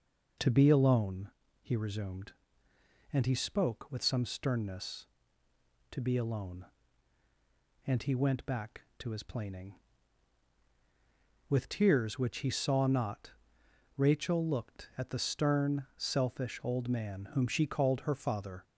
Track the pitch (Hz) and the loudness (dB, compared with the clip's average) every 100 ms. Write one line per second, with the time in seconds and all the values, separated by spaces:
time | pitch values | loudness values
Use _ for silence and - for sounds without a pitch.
0 | _ _ _ _ 135 120 143 147 135 123 | _ _ _ _ 2 6 8 8 6 6
1 | 101 92 98 _ _ _ - 117 107 104 | 2 -6 -12 _ _ _ -4 -2 -2 -4
2 | 98 92 104 - _ _ _ _ _ _ | -6 -8 -12 -18 _ _ _ _ _ _
3 | _ 143 123 127 - - 156 110 - 127 | _ 0 0 -2 -2 0 0 -2 -10 -4
4 | - 123 120 - 143 120 101 95 - - | -2 0 -2 -4 -2 -2 -4 -6 -10 -12
5 | - _ _ _ _ _ _ _ _ - | -16 _ _ _ _ _ _ _ _ -6
6 | 123 123 113 110 95 90 92 _ _ _ | -2 -2 -2 -4 -6 -10 -14 _ _ _
7 | _ _ _ _ _ _ _ _ - 127 | _ _ _ _ _ _ _ _ -2 -2
8 | - 127 139 131 - 123 107 - _ _ | 0 0 0 0 -4 -6 -6 -14 _ _
9 | 120 107 - 123 104 92 95 - _ _ | -8 -8 -6 -8 -6 -8 -12 -16 _ _
10 | _ _ _ _ _ _ _ _ _ _ | _ _ _ _ _ _ _ _ _ _
11 | _ _ _ _ _ 139 - - 208 139 | _ _ _ _ _ -2 0 2 4 6
12 | 110 - 123 - 135 - - 135 135 131 | 2 -2 -4 -2 -4 -2 0 2 4 2
13 | 107 - - - _ _ _ _ _ - | 0 -6 -16 -20 _ _ _ _ _ 2
14 | 139 147 - 170 165 131 - - - - | 2 2 0 0 0 -2 -4 -20 -14 -8
15 | 127 127 - - 147 143 143 143 135 - | -6 -4 -4 0 2 4 2 0 -4 -8
16 | - 139 127 - 123 - 123 123 120 120 | -2 0 0 -2 -6 -4 -4 -2 0 -2
17 | 107 95 101 131 123 - 151 - 135 131 | -2 -8 -4 0 0 2 0 2 2 2
18 | - 139 - 107 98 92 _ | -2 -2 -2 -4 -6 -12 _